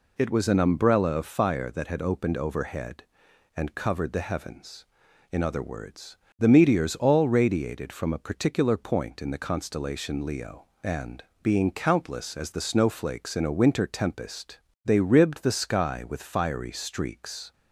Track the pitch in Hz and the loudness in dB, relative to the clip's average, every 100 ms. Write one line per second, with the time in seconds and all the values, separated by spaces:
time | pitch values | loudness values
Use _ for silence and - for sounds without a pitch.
0 | _ - 131 113 104 95 90 82 113 113 | _ -4 0 2 4 4 4 4 4 4
1 | 90 78 - - 101 73 62 80 76 85 | 2 0 -4 -2 0 0 -6 -8 -6 -4
2 | 85 90 87 82 76 76 78 78 60 - | -2 -2 -2 -2 -2 -4 -4 -6 -10 -14
3 | _ _ _ _ _ - 78 - 113 87 | _ _ _ _ _ -6 -6 -4 -4 -2
4 | 80 95 - 87 - - - - _ _ | -2 -4 -4 -6 -8 -16 -18 -20 _ _
5 | _ _ _ 90 82 73 65 57 50 - | _ _ _ -2 -2 -4 -6 -10 -12 -16
6 | - - _ _ 113 139 160 98 80 - | -20 -20 _ _ 8 8 8 4 0 0
7 | 127 151 147 120 120 92 64 60 67 - | 2 4 4 2 2 0 -4 -8 -12 -6
8 | 82 78 - - 156 - 127 110 - 104 | -4 -4 -6 -4 -2 2 2 0 0 -2
9 | 60 - 71 69 - 85 - 78 69 71 | -2 -8 -8 -6 -4 -4 -4 -6 -6 -6
10 | - 71 73 69 58 - _ _ 101 80 | -6 -4 -4 -6 -10 -16 _ _ -6 -4
11 | 60 64 _ _ 113 101 95 - 151 175 | -6 -14 _ _ 2 4 2 2 0 0
12 | - 64 - - 78 82 - 110 113 - | 0 -10 -8 -8 -8 -6 0 2 2 0
13 | 80 62 - 87 78 76 127 131 95 - | -6 -6 -6 -2 -2 4 2 2 -4 -2
14 | 98 - - - - - _ _ - 104 | -4 -4 -12 -14 -16 -20 _ _ 2 2
15 | 92 131 165 147 135 - - 101 80 62 | 6 6 6 2 -4 -4 -2 0 0 -4
16 | 60 71 - - 85 65 62 - - - | -8 -10 -4 -2 -2 -4 -6 -10 -10 -4
17 | 67 57 - - - _ _ | -6 -6 -14 -14 -16 _ _